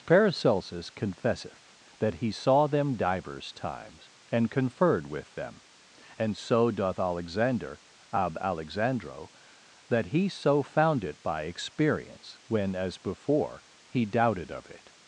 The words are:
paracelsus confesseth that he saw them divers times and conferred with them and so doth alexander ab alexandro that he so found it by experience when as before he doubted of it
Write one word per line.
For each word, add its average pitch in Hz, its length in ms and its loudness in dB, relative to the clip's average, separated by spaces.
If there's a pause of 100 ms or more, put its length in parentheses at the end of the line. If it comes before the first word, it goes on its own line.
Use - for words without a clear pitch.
paracelsus 135 840 4
confesseth - 840 -4 (240)
that 107 160 0
he 113 160 -2
saw 135 360 4
them 143 300 0
divers 90 560 -4
times 80 580 -12 (200)
and 117 200 2
conferred 127 560 0
with 71 280 -10
them 60 280 -10 (560)
and 110 180 0
so 117 340 4
doth 95 280 -2
alexander 87 800 -2 (320)
ab 90 260 0
alexandro 85 920 -4 (580)
that 113 180 2
he 175 220 0
so 147 340 2
found 156 400 2
it 76 200 -8
by 80 200 -2
experience - 1040 -4
when 98 280 0
as 92 240 -4
before 92 640 -2 (240)
he 120 180 0
doubted 104 460 0
of 65 180 -10
it - 220 -20 (160)